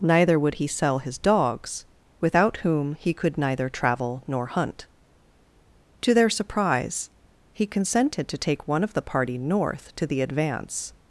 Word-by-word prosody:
Neither 165 -1 +6
would 150 0 +1
he 145 - -2
sell 145 -2 +1
his 130 -2 -8
dogs, 210 +2 +1 0.3
without 175 +6 +4
whom 150 -4 0
he 165 +2 -1
could 165 +1 -2
neither 130 -3 0
travel 125 0 -1
nor 125 -3 -3
hunt. - - -4 1.1
To 245 - +5
their 230 -1 +7
surprise 210 -1 -1 0.4
he 215 - -1
consented 220 +7 +1
to - - -5
take 150 -4 -2
one 150 +5 +1
of 215 0 -3
the - - 0
party 125 -2 -2
north 165 +7 -2
to 165 - -2
the 140 -2 -1
Advance. 145 +3 -3
155 Hz, 155 wpm, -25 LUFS, 135-195 Hz, 1.1 s, their